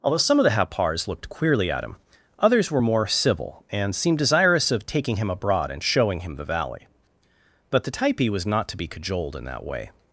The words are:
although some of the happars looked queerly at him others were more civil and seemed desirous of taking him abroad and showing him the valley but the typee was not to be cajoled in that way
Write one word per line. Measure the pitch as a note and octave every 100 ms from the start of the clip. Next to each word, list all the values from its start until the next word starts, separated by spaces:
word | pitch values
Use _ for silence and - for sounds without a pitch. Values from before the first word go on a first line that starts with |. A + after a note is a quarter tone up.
although | - D#3
some | - C#4+
of |
the | G3+
happars | G#2+ F2+ - E2+ E2 -
looked | - -
queerly | - D#3+ C3 F2+
at | C2
him | A#1 - _ _ _ _
others | G#3+ A#3+ F3+
were | C#3+
more | A#2 A2+ G#2+
civil | - C3+ F2 G#1+ - _
and | G#2 G2
seemed | F#2+ E3+ D#3+
desirous | C3+ D#3+ F#3 F3 -
of | A2+ -
taking | D3+ C3+ G#2
him | G#2+
abroad | F#2 G2+ F#2+ C#2+
and | D2
showing | - C3+ A2 F2
him | F2 C#2+
the |
valley | D2+ E2 C#2 - - _ _ _ _ _ _ _ _
but | C3
the | C#3
typee | - C#4 - A#2+
was | G2+ F#2
not | G#2+ -
to | -
be | E2
cajoled | E2+ F2 F#2 D2+ C#2
in |
that | B1+ B1
way | C#2+ B1+ G#1 _ _